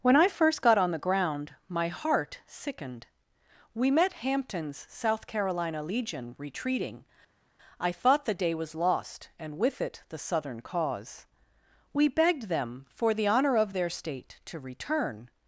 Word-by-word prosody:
When 255 +1 +7
I 335 +6 +8
first 315 -5 +3
got 230 -4 +8
on 180 -2 +3
the 165 - -2
ground 160 -4 0 0.2
my 170 -1 0
heart 315 - -1
sickened. 135 - -9 0.7
We 255 +4 +3
met 350 +6 +4
Hampton's 255 - -3
South 220 -1 -1
Carolina 175 -7 -2
legion 155 - -4
retreating. 200 - -4 0.7
I 175 0 0
thought 270 +10 +4
the 215 - +1
day 175 -3 0
was 160 -1 -6
lost 175 +3 -1
and 155 -2 -9
with 255 +5 +1
it - - -5
the 160 - -8
Southern 145 -7 -3
cause. 170 +5 -4 0.7
We 295 +1 +5
begged 315 - +2
them, 130 -4 -3
for 225 -1 +1
the 215 -1 0
honor 255 +4 +4
of 215 -3 +3
their 180 -2 0
State, 155 -6 -8
to 165 - -8
return. 130 - -4
185 Hz, 155 wpm, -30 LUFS, 155-260 Hz, 0.7 s, I